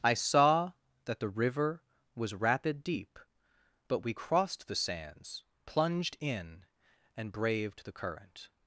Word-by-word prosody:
I 120 0 +7
saw 155 +8 +6 0.3
that 115 -2 -5
the 110 - -2
river 145 - 0 0.3
was 115 -3 -3
rapid 130 +8 +1
deep, 170 +2 -5 0.7
but - - -1
we 115 -1 -2
crossed 175 - 0
the - - -6
sands, 80 -4 -4 0.2
plunged 170 +2 0
in, 95 - -5 0.5
and 110 -2 -7
braved 110 -1 -2
the - - -10
current. - - -10
120 Hz, 130 wpm, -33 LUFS, 105-155 Hz, 0.7 s, I